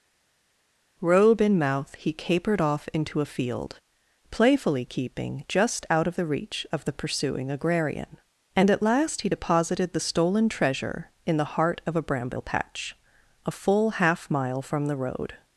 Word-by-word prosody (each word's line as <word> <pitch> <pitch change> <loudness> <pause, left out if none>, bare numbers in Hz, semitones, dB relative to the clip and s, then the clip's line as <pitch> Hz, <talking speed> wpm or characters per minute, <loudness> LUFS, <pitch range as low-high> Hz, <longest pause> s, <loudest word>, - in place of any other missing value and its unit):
Robe 205 +6 +7
in 205 -4 +5
mouth, 140 0 -1
he 160 - -3
capered 180 +5 0
off 150 -2 0
into 155 -2 -2
a - - -1
field; 125 -5 -6 0.5
playfully 225 - +3
keeping 70 - -7
just 210 +6 +1
out 160 +2 +3
of 175 - -5
the 180 - -1
reach 165 +8 -4
of 155 -3 -4
the 150 - -3
pursuing 140 -2 -3
agrarian; 160 +1 -2 0.4
and 190 +1 +6
at 200 - +3
last 250 +9 +2
he 200 - 0
deposited 180 -1 0
the 160 - 0
stolen 195 +8 +2
treasure 135 +3 -2
in 165 -3 +1
the 150 - -3
heart 165 +1 +1
of 165 0 -2
a 165 - +1
bramble 130 -3 -4
patch - - -5 0.5
a - - 0
full 210 +3 +2
half 170 -3 +2
mile 135 -2 -1
from 145 +2 -3
the 145 -1 -2
road. 130 -1 -6
165 Hz, 160 wpm, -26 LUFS, 145-190 Hz, 0.5 s, Robe